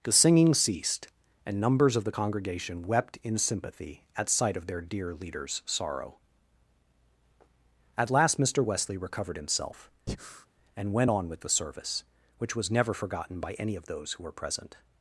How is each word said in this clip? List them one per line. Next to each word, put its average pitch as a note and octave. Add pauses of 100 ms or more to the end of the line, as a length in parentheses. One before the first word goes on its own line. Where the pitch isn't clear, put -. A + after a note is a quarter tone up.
The -
singing E3
ceased, - (360)
and G2+
numbers C3
of G#2+
the G#2+
congregation F#2+
wept A2+
in A2
sympathy -
at G#2
sight G#2
of F2
their F2+
dear F2
leader's D#2+
sorrow. C#2 (1800)
At A#2+
last D3
Mister C3+
Wesley G2+
recovered F2+
himself, - (840)
and G2+
went B2
on G2
with D#2+
the -
service, - (340)
which A#2
was G#2
never A#2
forgotten F2+
by E2
any G#2+
of E2
those D2+
who F2
were D#2+
present. - (240)